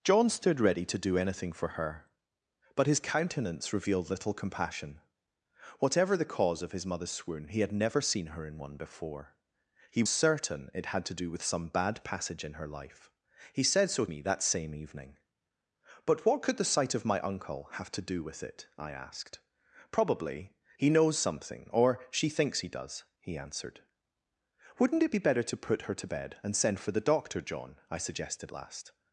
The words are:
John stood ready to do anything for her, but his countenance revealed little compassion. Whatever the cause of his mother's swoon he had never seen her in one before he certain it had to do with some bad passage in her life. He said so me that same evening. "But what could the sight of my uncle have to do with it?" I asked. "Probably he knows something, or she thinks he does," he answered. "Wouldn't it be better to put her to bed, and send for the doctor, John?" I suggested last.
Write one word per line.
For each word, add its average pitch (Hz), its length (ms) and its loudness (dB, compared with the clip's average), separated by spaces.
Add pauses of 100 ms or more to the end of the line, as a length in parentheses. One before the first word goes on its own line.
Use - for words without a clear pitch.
John 214 280 8
stood 160 280 2
ready 90 260 6
to - 120 -2
do 92 180 2
anything 92 380 0
for - 160 -2
her, 78 400 -6 (680)
but 135 120 4
his 147 120 4
countenance 135 720 -2
revealed 92 380 0
little 95 240 -2
compassion. 80 680 -6 (760)
Whatever 180 400 4
the 160 80 0
cause 87 380 2
of 82 80 -8
his 92 160 -6
mother's 87 240 -4
swoon 78 380 -8
he 101 100 -2
had 101 120 2
never 110 300 2
seen 90 260 -2
her 82 200 -10
in 78 100 -10
one 71 200 -10
before 73 580 -10 (560)
he 113 160 2
certain 85 680 0
it - 180 -6
had 92 100 0
to - 100 -8
do 87 140 -4
with 82 140 -6
some 85 260 -2
bad 95 360 0
passage - 400 -6
in 76 100 -10
her 78 140 -8
life. 71 420 -14 (420)
He 131 120 0
said 190 260 4
so 117 160 2
me 76 160 -6
that 92 200 0
same 80 320 -2
evening. 73 440 -12 (880)
"But - 200 2
what 262 160 6
could 262 160 0
the - 140 0
sight 135 240 2
of 113 100 -2
my 104 140 4
uncle 85 540 -4
have - 180 -8
to - 100 -4
do 92 220 -4
with 76 220 -10
it?" - 220 -14 (120)
I 76 140 -6
asked. - 480 -12 (500)
"Probably 85 640 0 (240)
he 143 120 4
knows 156 300 6
something, - 540 -4
or 120 280 6 (100)
she - 180 2
thinks 147 320 0
he 90 80 -8
does," - 340 -10 (160)
he 85 180 -8
answered. - 440 -10 (1000)
"Wouldn't 320 240 4
it 311 100 2
be 208 140 0
better 120 180 4
to - 220 -4
put - 240 0
her 101 60 -2
to - 120 -8
bed, 69 360 -6
and 104 120 -4
send 104 240 2
for - 120 -4
the 107 180 0
doctor, 151 320 0
John?" 71 360 -10 (120)
I 82 80 -4
suggested 80 560 -8
last. - 380 -14 (220)